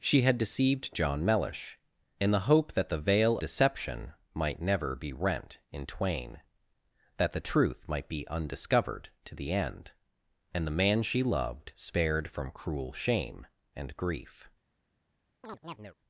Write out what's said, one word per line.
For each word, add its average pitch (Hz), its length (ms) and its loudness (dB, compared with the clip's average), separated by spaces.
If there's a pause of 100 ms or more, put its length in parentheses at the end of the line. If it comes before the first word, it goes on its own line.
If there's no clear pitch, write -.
She 135 200 4
had 123 160 4
deceived 131 560 2
John 73 280 0
Mellish, - 540 0 (420)
in 101 120 2
the 98 160 2
hope 151 260 4
that 92 160 0
the 82 80 0
veil 104 400 4
deception 71 760 -2 (200)
might 76 260 0
never 80 360 0
be 73 160 -6
rent 80 480 -2 (100)
in 71 160 -6
twain, 65 540 -2 (760)
that 87 140 2
the 82 80 -2
truth - 480 0
might 73 200 -4
be 76 180 -6
undiscovered 80 840 -2 (160)
to - 100 -12
the 71 160 -4
end, 71 400 -4 (600)
and 85 140 0
the 78 140 0
man 104 240 4
she 127 180 0
loved 67 540 -2
spared 78 520 0
from 67 220 -6
cruel 67 420 -4
shame - 540 -4 (300)
and 69 200 -8
grief. - 540 -6 (1600)